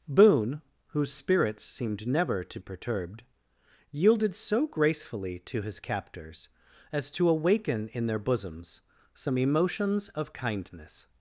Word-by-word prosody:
Boone, 145 - +6 0.3
whose 145 -2 -1
spirits 135 - +2
seemed 110 -2 -4
never 130 - +1
to - - -11
perturbed, 95 +2 -7 0.7
yielded 210 +5 +4
so 220 +6 +2
gracefully 150 - -1
to 110 +5 -6
his 105 -3 -5
captors 80 0 -8 0.4
as 145 -1 -2
to 175 +3 +2
awaken 165 - +2
in 120 -2 -2
their 110 -1 -1
bosoms 95 -8 -4 0.3
some 130 -3 -2
emotions 185 +9 +1
of 150 0 -6
kindness. 100 - -7
130 Hz, 125 wpm, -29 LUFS, 105-170 Hz, 0.7 s, Boone